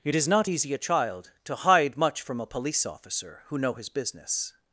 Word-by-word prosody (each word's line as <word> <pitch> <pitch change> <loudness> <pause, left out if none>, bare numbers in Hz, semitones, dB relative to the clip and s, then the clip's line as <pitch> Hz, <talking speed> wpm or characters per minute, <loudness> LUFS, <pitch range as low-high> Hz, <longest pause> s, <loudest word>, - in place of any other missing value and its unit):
It 150 +1 -1
is 160 -1 +4
not 210 +2 +4
easy 155 -6 0
a - - -1
child 90 - -1
to - - -6
hide 160 -8 +5
much 155 -3 +1
from 125 -3 -7
a 115 - -6
police 140 +6 0
officer - - -7
who 150 - -5
know 130 -2 0
his 115 -4 -10
business. - - -3
145 Hz, 215 wpm, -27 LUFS, 125-160 Hz, -, hide